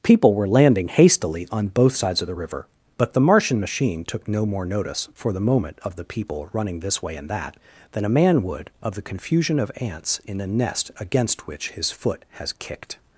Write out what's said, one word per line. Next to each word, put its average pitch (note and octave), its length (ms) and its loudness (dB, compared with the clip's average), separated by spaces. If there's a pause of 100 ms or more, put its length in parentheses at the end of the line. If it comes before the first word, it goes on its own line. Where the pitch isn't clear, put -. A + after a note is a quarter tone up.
People E3+ 300 6
were G2+ 140 0
landing A2 400 6
hastily F2 640 4
on G#2+ 160 -2
both B2 280 4
sides F#2 280 -2
of E2+ 40 -6
the F2+ 80 -6
river. D#2+ 340 -8 (300)
But - 160 0
the B2+ 80 4
Martian D#3+ 380 4
machine F2+ 460 -2
took - 220 -10
no G#2+ 180 0
more G2 200 -4
notice G2+ 480 -4
for A2+ 200 -2
the F#2 80 -4
moment A2 420 0
of F2+ 120 -8
the F2 100 -12
people D2+ 480 -8
running G2+ 280 -4
this F#2+ 220 -6
way D#2+ 120 -8
and D2 140 -12
that F2+ 260 -6 (360)
than G#2 140 -4
a G#2+ 100 0
man D#3+ 280 4
would D#2+ 280 -8 (100)
of G2+ 140 -4
the G#2 60 -8
confusion D#3 580 -2
of G#2+ 180 -2
ants F2+ 480 -6
in G2 160 -8
a G2 60 -6
nest G#2+ 520 -2
against A2+ 480 -2
which - 240 -10
his - 200 -6
foot - 400 -4
has - 220 -10
kicked. - 460 -14 (180)